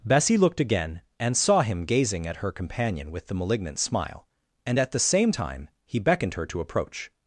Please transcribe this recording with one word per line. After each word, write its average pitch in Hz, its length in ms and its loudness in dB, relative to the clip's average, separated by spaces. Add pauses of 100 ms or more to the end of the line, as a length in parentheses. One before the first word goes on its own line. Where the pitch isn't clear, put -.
Bessie 147 340 4
looked 190 220 4
again, 87 420 0 (180)
and 123 180 0
saw 196 240 4
him 95 240 -2
gazing 104 400 0
at 82 120 -6
her 101 140 -4
companion 87 600 -4
with 85 160 -8
the 95 80 -4
malignant 90 420 -2
smile, - 500 -4 (380)
and 123 140 2
at 131 140 0
the 135 80 -2
same 208 320 2
time 67 360 -6 (180)
he - 120 -4
beckoned 104 360 2
her 82 120 -4
to 87 140 -6
approach. - 500 -6 (160)